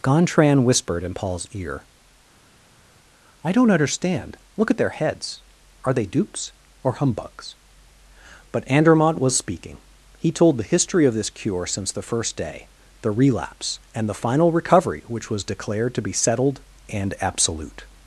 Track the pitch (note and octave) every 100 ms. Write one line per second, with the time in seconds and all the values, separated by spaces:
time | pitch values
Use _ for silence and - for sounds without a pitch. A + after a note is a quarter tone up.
0 | C3 D3 F3 - D3+ C#3 B2 B2 - F2
1 | F2+ F#2+ G2 F2+ - G2+ E2 C#2+ - _
2 | _ _ _ _ _ _ _ _ _ _
3 | _ _ _ _ D#3 G#3+ B3 F3 C#3 -
4 | F3+ E3+ D#2 - _ - - - G2+ -
5 | D#3 F2 - - _ _ _ _ B2+ B2+
6 | G2 C#3 G#3+ - - _ _ _ C3 -
7 | C#3+ G#2+ - - - - _ _ _ _
8 | _ - - - _ A#2 - C#3 D#3+ D#3+
9 | D#3 D#3+ C3 - - E2+ - - _ _
10 | _ - E3 - E3+ C3 - F3+ - F3+
11 | C#3 A2 G2+ - A2+ F2+ G#2 - F#2+ -
12 | - A#2 - - D#2+ - - _ _ _
13 | A2+ G#2 C#3 G#2+ C#2 - - - _ A#2
14 | G#2+ G2 A#2+ C#3 E3+ E3 - E3+ A#2+ D2+
15 | - A#2 - G#2+ - G2+ - G#2+ A#2+ B2
16 | G2+ - - A2+ C3+ C3 - - - G#2+
17 | G2 - F#2 - - D#2+ D#2 - - -